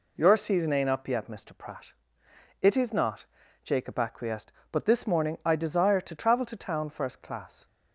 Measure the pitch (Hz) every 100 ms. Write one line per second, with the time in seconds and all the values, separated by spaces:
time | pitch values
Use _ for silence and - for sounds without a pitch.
0 | _ - 160 214 - 185 160 143 135 131
1 | - 120 - 107 - - - - - _
2 | _ _ _ - - _ 196 254 240 214
3 | 117 104 - _ _ _ - 135 127 127
4 | 113 - 113 110 - _ _ 156 - 233
5 | - 165 156 160 170 160 160 170 196 196
6 | - 160 226 240 247 208 - 156 151 -
7 | 131 - - 117 92 - - _ _